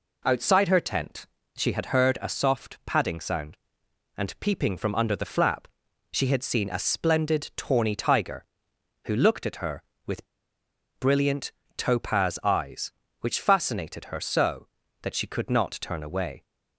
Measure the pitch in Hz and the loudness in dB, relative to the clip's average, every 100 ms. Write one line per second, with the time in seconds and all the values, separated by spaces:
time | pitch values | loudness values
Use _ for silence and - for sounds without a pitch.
0 | _ _ 127 131 - 190 185 185 - 87 | _ _ 0 2 4 4 6 2 2 -4
1 | 76 - - _ _ - 123 104 95 131 | -4 -12 -20 _ _ -4 -2 -2 0 2
2 | 127 127 101 - 139 135 - - - 160 | 2 0 -6 0 0 0 -6 -16 -2 0
3 | 113 82 - 80 76 - _ _ _ _ | 0 -4 -4 -4 -4 -14 _ _ _ _
4 | _ - 101 - - 202 123 92 107 104 | _ -6 -6 -2 -2 0 -2 0 -2 0
5 | 117 101 95 - 147 - - _ _ _ | 0 -2 -2 0 0 0 -10 _ _ _
6 | _ - 131 131 - 120 101 90 - - | _ -2 0 0 0 -2 -2 -4 -4 -2
7 | 165 160 156 156 - - - 127 110 104 | 2 2 2 -2 -2 -12 0 2 2 0
8 | - 131 90 69 _ _ _ _ _ _ | 2 2 0 -10 _ _ _ _ _ _
9 | - 110 185 220 - - 85 71 _ _ | -2 4 4 4 -6 -4 -6 -6 _ _
10 | - - _ _ _ _ _ _ _ _ | -6 -6 _ _ _ _ _ _ _ _
11 | 131 139 139 139 - _ _ - - 120 | 2 2 2 -2 -6 _ _ -6 0 0
12 | - 104 92 - 104 92 69 65 - _ | 2 2 2 0 2 2 0 -10 -10 _
13 | _ _ 120 - - 190 - 104 80 - | _ _ -4 0 2 2 2 -4 -4 -10
14 | - 80 - - 110 67 - _ _ _ | -8 -8 -2 0 0 -2 -14 _ _ _
15 | - - - - - 123 98 - - 85 | -6 -4 -4 -6 0 0 0 -4 -6 -6
16 | 76 90 85 67 _ _ _ | -4 -4 -4 -6 _ _ _